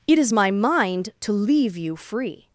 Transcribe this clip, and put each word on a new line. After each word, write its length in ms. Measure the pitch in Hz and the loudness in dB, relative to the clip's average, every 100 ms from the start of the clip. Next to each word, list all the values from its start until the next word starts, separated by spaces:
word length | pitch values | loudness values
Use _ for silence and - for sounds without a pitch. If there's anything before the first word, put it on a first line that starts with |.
| - | 2
It 120 | 311 | 2
is 160 | 254 | 4
my 200 | 214 190 | 2 2
mind 580 | 196 233 330 196 185 185 _ | 2 0 2 0 -2 -6 _
to 100 | - | -4
leave 460 | 208 208 302 240 175 | -2 2 2 0 -2
you 180 | 165 160 | -8 -8
free. 480 | - 220 240 - _ | -8 -6 -6 -10 _